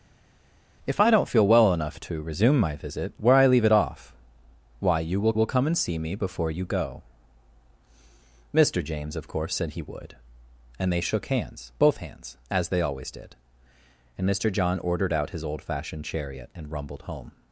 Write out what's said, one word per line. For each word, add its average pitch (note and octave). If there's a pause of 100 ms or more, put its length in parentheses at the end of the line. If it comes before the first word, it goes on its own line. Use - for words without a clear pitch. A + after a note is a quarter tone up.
(880)
If -
I A3
don't G3+
feel G#2+
well A2
enough D#2
to D#2
resume G2
my D#2+
visit D#2
where A#2
I C3+
leave B2+
it G#2+
off, - (640)
why F2
you E2+
will A2
will A2
come B2+
and E3
see E2+
me D#2+
before E2+
you F2
go.' C#2+ (1500)
Mister D3
James, D2+
of D#2
course, D#2+
said E2
he E2+
would, - (640)
and F#2
they F2
shook -
hands, G2+
both D3
hands, - (140)
as F#2
they F2+
always C#2
did, - (840)
and F#2+
Mister G2+
John F#2
ordered F2
out D2+
his D#2
old D2+
fashioned D2+
chariot C#2
and D2+
rumbled C#2+
home. D2+ (200)